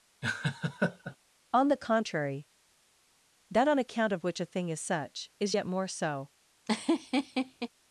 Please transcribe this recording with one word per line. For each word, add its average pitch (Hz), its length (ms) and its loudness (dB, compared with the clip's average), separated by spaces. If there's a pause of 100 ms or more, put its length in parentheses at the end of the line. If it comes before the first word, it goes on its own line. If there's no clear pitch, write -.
(1500)
On 262 160 6
the 277 80 4
contrary, 151 720 -2 (1000)
That 240 200 6
on 294 100 6
account 226 320 0
of 185 140 -2
which 175 160 0
a 175 40 0
thing 175 240 -4
is 156 120 -4
such, - 580 -4
is 208 160 0
yet 202 140 0
more 185 200 -2
so. 147 440 -4 (1600)